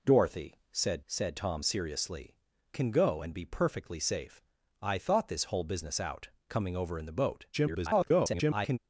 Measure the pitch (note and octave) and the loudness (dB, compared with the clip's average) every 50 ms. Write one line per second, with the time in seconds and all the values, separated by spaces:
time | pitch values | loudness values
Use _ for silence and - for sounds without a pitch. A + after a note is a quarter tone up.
0 | _ C3+ C3+ A#2+ F#2 D#2+ - F2+ D2 - - _ _ _ - - - G#2 F2 C#2+ | _ 8 8 8 8 6 2 -8 -10 -10 -14 _ _ _ -4 -2 0 0 -2 -4
1 | - - - - G#2+ F2+ D#2 - - F#2+ E2+ D2+ D2 - - G#2 F2 D#2+ D2 - | -6 -10 -6 -4 -4 -4 -4 -2 -4 -2 -2 -2 -2 -2 -2 -2 -2 -2 -4 -6
2 | - - F2+ C#2+ - - _ _ _ _ _ _ _ _ - - C3+ A#2 A2 D3+ | -6 -6 -8 -10 -12 -16 _ _ _ _ _ _ _ _ -4 -2 -2 2 4 4
3 | F#3+ E3 D#2+ D#2 D#2 E2 E2 G2 E2+ - - - F3+ D#3 - - - - F2 D#2+ | 4 4 2 -2 -6 -6 -6 -8 -8 -8 -2 0 0 0 0 -4 -8 -8 -6 -4
4 | - - G2+ E2 C2+ - - - _ _ _ _ _ _ _ _ - G2+ G2 F#2 | -2 -2 -2 -2 -4 -8 -16 -20 _ _ _ _ _ _ _ _ -4 -2 -2 -2
5 | - - F#3+ A3 - - - - - - - F#2 E2+ D#2 G2 F2 D#2+ D2+ - - | 2 2 2 2 2 -2 -4 -4 -4 -2 -2 -2 -2 -2 -4 -6 -4 -6 -6 -4
6 | F#2+ D#2 C2+ - - - _ _ _ _ - A#2 G2 F#2 F2 F2+ F#2 E2+ F2 D#2+ | -4 -6 -6 -10 -14 -20 _ _ _ _ -4 -2 -2 0 -2 -2 -2 -2 -4 -6
7 | D#2 D#2+ D#2+ - C3+ A2+ - - - _ - - D3+ D3 D#3+ - F2 - A3 G3 | -6 -6 -2 0 0 0 -2 -6 -16 _ -2 0 0 0 0 -2 0 2 2 2
8 | - - D#3+ F3+ - - - F2 D3+ D3+ D3+ G#2 G2+ - C3 A#2+ _ | 4 4 2 2 2 0 0 0 2 2 2 0 -2 -2 -2 -4 _